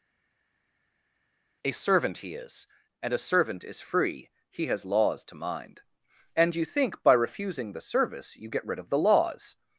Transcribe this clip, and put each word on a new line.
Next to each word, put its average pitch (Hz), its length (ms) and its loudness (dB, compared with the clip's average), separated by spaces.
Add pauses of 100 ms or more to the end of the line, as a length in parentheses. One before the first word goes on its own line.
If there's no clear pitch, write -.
(1600)
A 139 80 0
servant 131 460 2
he 87 160 -8
is; - 320 -10 (360)
and 120 120 0
a 117 40 0
servant 113 460 0
is - 180 -10
free. 98 480 -2 (200)
He 160 160 -6
has 104 180 -2
laws 95 420 2
to 85 100 -16
mind." 76 460 -8 (540)
"And 165 200 2
you 165 100 0
think, 233 400 -2
by 135 100 8
refusing 120 580 0
the 82 100 -10
service 180 540 -2
you 110 140 -12
get 135 160 -6
rid 90 140 -4
of 90 100 -14
the 139 80 2
laws? 170 580 2 (220)